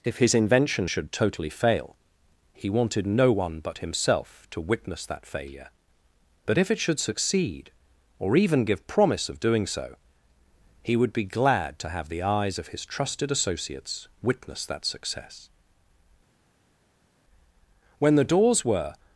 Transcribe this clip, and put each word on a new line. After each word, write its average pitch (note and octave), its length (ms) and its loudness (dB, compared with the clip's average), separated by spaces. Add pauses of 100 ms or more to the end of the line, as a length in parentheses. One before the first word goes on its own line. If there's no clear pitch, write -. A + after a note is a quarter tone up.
If - 140 -2
his A#2+ 160 6
invention A#2 540 4
should D#2+ 260 -4
totally F2+ 380 -2
fail, G#2 480 0 (560)
he - 160 -6
wanted G#2+ 380 0
no B2 260 4
one E2+ 260 -2
but E2 200 -10
himself - 720 -2
to - 100 -8
witness F2+ 440 -4
that - 200 -12
failure; C#2 440 -12 (760)
but A2 120 2
if F#3 140 2
it A3 80 0
should - 220 -2
succeed, A2 720 -4 (460)
or F#2+ 200 2
even D#3+ 280 4
give C3+ 220 -2
promise E3 420 2
of - 120 -10
doing A2+ 260 2
so, B1+ 300 -8 (840)
he A#2 140 0
would A#2 160 4
be A2 140 -2
glad F#2+ 540 0
to - 100 -8
have E2+ 180 -6
the E2+ 160 -6
eyes G2+ 340 0
of E2+ 120 -10
his - 160 -12
trusted - 440 -6
associates - 760 -6 (160)
witness - 420 -4
that D2 200 -10
success. - 640 -10 (2500)
When D3+ 140 6
the D3 100 6
doors G#3 400 4
were F2 300 0 (220)